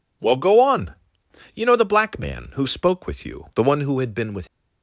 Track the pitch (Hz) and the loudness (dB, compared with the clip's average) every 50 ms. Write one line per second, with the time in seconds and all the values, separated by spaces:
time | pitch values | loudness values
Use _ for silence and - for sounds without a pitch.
0 | _ _ _ _ - 110 127 131 139 185 208 233 254 277 262 185 98 85 - _ | _ _ _ _ 0 0 0 2 4 4 6 6 6 4 2 -2 -4 -8 -14 _
1 | _ _ _ _ _ _ _ - - - _ 214 220 247 240 226 214 190 208 208 | _ _ _ _ _ _ _ -20 -20 -18 _ -4 2 2 2 2 2 2 2 0
2 | 220 214 - - 120 69 67 - 60 - - 135 135 131 - - - 180 185 180 | 0 0 -6 -10 -8 -8 -10 -10 -14 -12 -6 -4 -4 -4 -4 0 0 0 0 0
3 | - - 71 - - - - - - - _ - 113 135 143 147 143 139 139 131 | -6 -12 -12 -10 -12 -14 -14 -14 -18 -6 _ 0 2 2 2 2 -2 -4 -2 -2
4 | 131 117 101 123 113 110 101 98 87 - _ _ _ _ _ _ | -4 -4 -4 -6 -6 -6 -8 -10 -12 -12 _ _ _ _ _ _